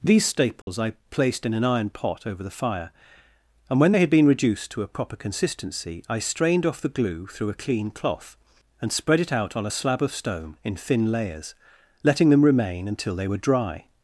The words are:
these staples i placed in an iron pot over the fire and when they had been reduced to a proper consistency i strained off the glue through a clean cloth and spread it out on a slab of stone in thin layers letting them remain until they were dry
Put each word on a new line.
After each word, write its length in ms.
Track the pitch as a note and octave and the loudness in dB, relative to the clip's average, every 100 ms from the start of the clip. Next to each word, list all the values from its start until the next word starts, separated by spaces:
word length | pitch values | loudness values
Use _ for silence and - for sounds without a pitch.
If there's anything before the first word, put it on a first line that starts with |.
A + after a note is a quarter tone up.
these 220 | - G#3+ | 6 4
staples 540 | - - B2+ - - F#2 | 4 0 -2 -2 -12 -6
i 140 | A2+ - _ | -6 -8 _
placed 340 | - B2+ - | -2 -2 0
in 80 | A#2+ | -4
an 100 | A2+ | -2
iron 280 | B2 A#2+ G#2 | 0 0 -2
pot 340 | - G#2 E2+ | -4 -6 -4
over 160 | A2+ F#2+ | -8 -10
the 80 | G2 | -10
fire 420 | - B2 F#2+ E2 _ _ - _ _ _ _ _ | -6 -4 -4 -8 _ _ -20 _ _ _ _ _
and 100 | C3 | 4
when 140 | D#3+ | 4
they 80 | G#3 | 4
had 120 | E3+ | 4
been 180 | D#3 D3 | 6 6
reduced 420 | C#3 B2 G2 - | 6 2 0 -6
to 120 | - | -8
a 60 | G2+ | -8
proper 280 | - A#2+ - | -6 -8 -6
consistency 880 | G#2+ - F3+ - F#2 - E2+ E2+ - | -8 -4 -4 -4 -10 -10 -10 -12 -6
i 120 | A2+ | -6
strained 440 | - - D#3+ F3 | -6 0 2 2
off 160 | E3+ - | 0 -2
the 80 | D3+ | -4
glue 380 | - A2 E2 G2 | 0 -2 -2 -10
through 240 | - G#2+ | -6 -6
a 140 | G2+ | -4
clean 260 | - A#2 G#2+ | -4 -2 -2
cloth 460 | - C#3 D#2+ - _ _ _ _ _ | -4 -4 -4 -10 _ _ _ _ _
and 120 | A#2+ | -6
spread 260 | - - D#3+ | -4 0 0
it 140 | E3+ | 2
out 240 | B2 G2+ A2+ | -2 -2 -4
on 100 | G#2 | -6
a 60 | |
slab 320 | - C3+ B2+ | -4 -4 -2
of 100 | C#3 | -4
stone 440 | - A#2+ F2 D#2 D#2 | -4 -6 -6 -8 -10
in 140 | - F#2 | -8 -8
thin 340 | - B2 A2 | -2 0 2
layers 440 | A2+ G#2 D#2+ - - _ _ _ _ | 0 -4 -8 -14 -20 _ _ _ _
letting 260 | D3+ C#3 D#3+ | 0 4 6
them 160 | C#3+ | 8
remain 420 | D3 C3 G2+ F2+ G2 | 8 4 0 -4 -6
until 280 | G#2 G#2+ | -6 -4
they 120 | F2+ | -4
were 120 | F#2+ G2+ | -2 -2
dry 480 | C#3 B2+ G#2 D#2+ _ _ | 0 0 0 -8 _ _